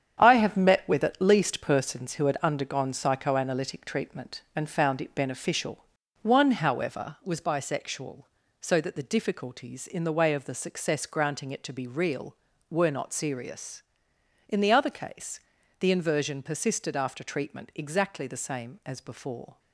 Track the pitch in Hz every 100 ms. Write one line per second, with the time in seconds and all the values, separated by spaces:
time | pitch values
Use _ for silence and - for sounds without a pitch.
0 | _ - 226 247 214 190 185 190 - -
1 | - - 190 208 175 - - 139 - 120
2 | 127 - 143 135 165 143 135 139 135 127
3 | 143 131 147 135 131 127 131 - - 143
4 | - - - - _ - 151 - 147 135
5 | - - 135 127 - 165 - - _ _
6 | _ _ 214 254 285 208 156 123 120 -
7 | - 151 185 165 175 143 - 147 - -
8 | 131 107 - _ _ _ - 175 147 -
9 | 127 220 - 180 127 - 123 127 - 180
10 | 165 156 160 143 - - - - - 151
11 | - 160 147 135 135 139 - 131 123 127
12 | 180 131 - _ _ _ _ 160 170 139
13 | - - 156 131 - - - - _ _
14 | _ _ _ _ _ 202 202 240 285 -
15 | - - - - _ _ _ _ 185 185
16 | 160 147 143 139 131 156 233 208 165 143
17 | 131 - - 147 143 127 - - 143 170
18 | 196 - 135 127 - 131 117 175 135 131
19 | - 127 139 120 - - _